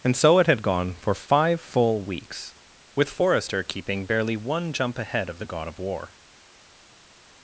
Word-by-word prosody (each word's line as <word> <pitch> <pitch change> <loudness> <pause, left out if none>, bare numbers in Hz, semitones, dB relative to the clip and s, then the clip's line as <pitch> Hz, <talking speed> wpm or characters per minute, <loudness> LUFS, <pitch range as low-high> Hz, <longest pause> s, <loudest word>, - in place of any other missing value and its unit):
And 125 0 +2
so 155 +7 +8
it 175 - +5
had 135 -9 +4
gone 90 -2 -1
for 100 +4 -1
five 155 +10 +2
full 115 -7 +1
weeks, 95 -3 -9 0.4
with - - +3
Forrester - - +1
keeping 100 -1 -5
barely 110 +1 0
one 155 +9 -4
jump 130 -3 -2
ahead 110 -3 -3
of 85 - -10
the 110 - -9
God 80 -4 -8
of 75 - -13
War. 95 +1 -7
110 Hz, 170 wpm, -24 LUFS, 95-135 Hz, 0.4 s, so